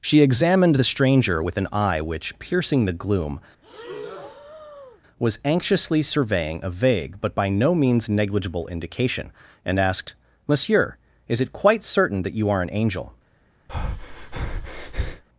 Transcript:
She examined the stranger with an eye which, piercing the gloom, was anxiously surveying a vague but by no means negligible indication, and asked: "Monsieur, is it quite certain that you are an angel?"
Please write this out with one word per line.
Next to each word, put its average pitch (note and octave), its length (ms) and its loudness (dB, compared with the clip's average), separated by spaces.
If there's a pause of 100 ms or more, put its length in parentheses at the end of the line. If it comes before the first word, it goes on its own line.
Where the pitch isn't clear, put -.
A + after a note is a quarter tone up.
She D3+ 200 6
examined E3 540 6
the C3 120 4
stranger B2+ 580 2
with F2 160 -2
an G2 140 -2
eye F#2+ 300 0
which, D#2+ 360 -6
piercing D3+ 480 0
the F2+ 80 0
gloom, F2 460 -2 (1800)
was A#2 240 0
anxiously D#3+ 580 0
surveying G2 600 0
a F#2+ 80 -4
vague F#2 500 0
but - 160 -4
by G2+ 120 0
no A#2+ 280 2
means B2 340 2
negligible G2 560 0
indication, F2+ 640 -4 (340)
and F#2+ 140 0
asked: F#2+ 380 0 (320)
"Monsieur, D3 480 2 (320)
is A#2 120 0
it C3 120 -2
quite G#3+ 320 2
certain G2+ 400 0
that F#2+ 100 -6
you G#2 160 0
are F#2+ 140 2
an E2+ 80 -4
angel?" G2 420 -2 (2250)